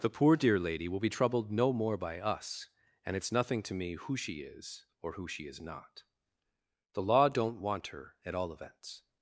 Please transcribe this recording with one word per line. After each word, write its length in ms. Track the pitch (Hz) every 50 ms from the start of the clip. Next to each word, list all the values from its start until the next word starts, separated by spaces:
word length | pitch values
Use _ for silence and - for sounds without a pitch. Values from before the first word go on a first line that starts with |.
The 80 | - 113
poor 260 | - - 143 151 160
dear 240 | 151 139 120 104 95
lady 280 | 85 85 82 78 82
will 120 | 87 90 98
be 120 | 107 107
troubled 420 | - - 131 120 123 120 110 104
no 220 | 107 107 123 135 127
more 240 | 113 110 110 107 90
by 220 | 90 82 82 87
us; 500 | 98 107 95 - - - - - - _ _ _ _ _ _ _ _
and 140 | - 92 95
it's 120 | - -
nothing 320 | 117 123 123 - 131 113 -
to 100 | - 98
me 220 | 92 90 87 85
who 200 | 78 - - 139
she 240 | 127 - - 85 73
is, 460 | 69 69 71 69 - - - - _ _ _ _
or 100 | - 85
who 160 | 80 101 90 82
she 180 | - - 78
is 140 | 71 65 -
not. 440 | - 80 76 - - _ _ - _ _ _ _ _ _ _ _ _ _ _ _ _ _ _ _ _ _ _
The 80 | 101
law 260 | 95 101 113 131 143 143
don't 320 | 131 135 113 113 120 101
want 300 | 92 101 101 92 - -
her, 260 | - 71 67 - _ _ _
at 120 | 90 85
all 160 | 90 92 85
events." 500 | 78 73 76 71 _ _ - - - - _ _ _ _